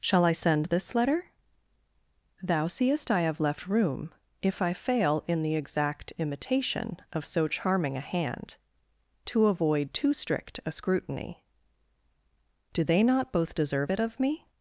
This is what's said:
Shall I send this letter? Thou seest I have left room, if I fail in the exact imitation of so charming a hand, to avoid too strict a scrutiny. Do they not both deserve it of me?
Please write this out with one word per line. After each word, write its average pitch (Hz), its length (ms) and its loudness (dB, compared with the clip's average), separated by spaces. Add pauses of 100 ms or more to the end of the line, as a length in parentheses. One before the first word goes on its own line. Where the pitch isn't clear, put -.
Shall 175 240 4
I 170 60 6
send 160 340 2
this 180 300 -2
letter? 269 300 2 (1160)
Thou 165 260 0
seest 262 440 0
I 185 100 4
have 160 180 0
left 147 280 -2
room, 175 440 0 (300)
if - 200 0
I 175 120 0
fail 185 540 2
in 165 160 0
the 156 120 0
exact 147 640 -2
imitation 151 800 -2 (160)
of 156 120 -2
so 160 220 0
charming 175 480 0
a 131 60 -4
hand, - 560 -4 (680)
to 220 200 4
avoid 151 480 2
too 285 200 2
strict - 540 -4
a 160 60 -2
scrutiny. - 720 -4 (1300)
Do 165 120 0
they 170 180 4
not 254 300 2
both 165 220 0
deserve 143 360 0
it 190 100 -2
of 226 220 -4
me? 294 260 -2 (140)